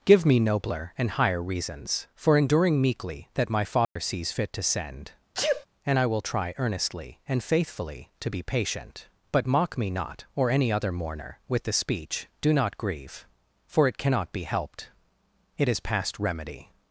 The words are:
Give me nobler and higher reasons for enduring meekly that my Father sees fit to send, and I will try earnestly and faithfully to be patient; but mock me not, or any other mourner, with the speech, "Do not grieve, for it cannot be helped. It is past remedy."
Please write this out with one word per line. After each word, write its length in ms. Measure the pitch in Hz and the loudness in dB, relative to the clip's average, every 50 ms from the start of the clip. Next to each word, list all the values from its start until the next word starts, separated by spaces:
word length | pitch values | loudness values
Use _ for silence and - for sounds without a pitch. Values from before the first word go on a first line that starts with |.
| _ | _
Give 220 | - 202 190 160 | 8 8 8 10
me 140 | 156 131 120 | 6 6 6
nobler 540 | 113 110 107 104 - 113 82 80 80 85 - | 6 4 2 0 0 -2 -4 -4 -6 -8 -4
and 140 | - 127 107 | -2 -2 -2
higher 320 | - - 127 101 90 87 87 | 2 2 2 2 2 0 -2
reasons 640 | 92 95 90 85 - - 143 135 113 - - - _ _ | -2 -2 -4 -4 -6 -8 -10 -8 -6 -6 -6 -8 _ _
for 200 | - - 160 151 | 0 4 4 6
enduring 460 | 147 147 127 147 156 180 180 156 139 | 6 6 4 4 4 4 4 4 4
meekly 480 | 131 131 117 - - 98 135 143 - _ _ | 2 2 0 -2 -6 -8 -8 -10 -14 _ _
that 160 | - 123 - | -2 0 0
my 120 | 110 107 104 | 2 0 0
Father 360 | - - 127 117 - _ 98 | 2 2 2 2 2 _ -6
sees 320 | - - - 90 82 - | -6 -4 -4 -4 -4 -4
fit 200 | - - 107 - - | -2 -2 -4 -4 -4
to 100 | - 95 | -4 -2
send, 480 | - - 104 80 71 64 69 69 - - _ _ _ _ - - 622 539 - - _ _ _ _ | -2 -2 -2 -4 -6 -10 -12 -14 -16 -18 _ _ _ _ -2 0 0 0 -2 -4 _ _ _ _
and 120 | 147 139 131 | 0 2 2
I 60 | 131 | 2
will 160 | 120 110 107 | 2 0 -2
try 320 | - - - 107 90 87 90 - | -2 -2 -2 -2 -2 -4 -4 -2
earnestly 600 | 131 117 101 90 - - - 85 78 - - _ _ | -2 -2 -2 -2 -4 -4 -6 -8 -10 -10 -14 _ _
and 160 | - 135 131 | -2 -2 -2
faithfully 680 | - - 160 160 170 - - - 87 78 73 64 64 _ _ _ | 0 0 0 0 0 -2 -4 -8 -8 -8 -8 -12 -16 _ _ _
to 100 | - | -8
be 160 | 110 104 90 85 | -6 -6 -6 -6
patient; 640 | - - 127 104 - - 80 64 55 - - - - _ _ _ _ | -2 -2 -2 -2 -2 -4 -6 -10 -12 -18 -18 -20 -20 _ _ _ _
but 160 | - 139 117 | 0 0 2
mock 300 | 127 127 147 175 - - | 2 2 2 2 0 -2
me 120 | 123 110 98 | -4 -2 -2
not, 360 | 90 92 82 - - - - _ _ | -2 -4 -4 -6 -10 -16 -20 _ _
or 140 | 147 131 120 | -2 0 2
any 200 | 127 135 135 117 | 2 2 2 2
other 220 | 107 107 107 98 | 0 0 0 -2
mourner, 480 | 87 87 82 80 78 78 - - - _ _ | -2 -2 -4 -4 -6 -8 -10 -12 -14 _ _
with 160 | - 127 117 _ | -2 -2 -2 _
the 80 | 113 | 0
speech, 560 | 104 - - - 117 87 78 - - - - _ _ _ | -2 -2 -2 -2 -4 -4 -4 -8 -8 -8 -8 _ _ _
"Do 100 | - 151 | 2 2
not 260 | 156 143 120 101 - | 4 4 2 0 -2
grieve, 480 | - - 101 82 71 67 65 - - - _ _ _ _ _ _ _ _ | -2 -4 -4 -4 -4 -8 -14 -16 -18 -18 _ _ _ _ _ _ _ _
for 220 | _ - 165 147 | _ 2 4 4
it 100 | 131 - | 4 2
cannot 360 | - - 139 131 110 95 - - | 0 0 2 2 2 0 -2 -6
be 100 | 98 85 | -6 -4
helped. 460 | - 104 95 76 - _ - - - _ _ _ _ _ _ _ _ _ _ _ _ _ | -2 -2 -2 -4 -4 _ -16 -18 -18 _ _ _ _ _ _ _ _ _ _ _ _ _
It 120 | - 143 123 | 0 0 0
is 100 | 113 - | 0 -2
past 400 | _ - 113 98 92 - - - | _ -2 -2 -2 -2 -4 -4 -2
remedy." 500 | 101 95 85 80 78 78 73 67 - - _ _ _ _ | -2 -2 -2 -4 -8 -10 -12 -12 -16 -20 _ _ _ _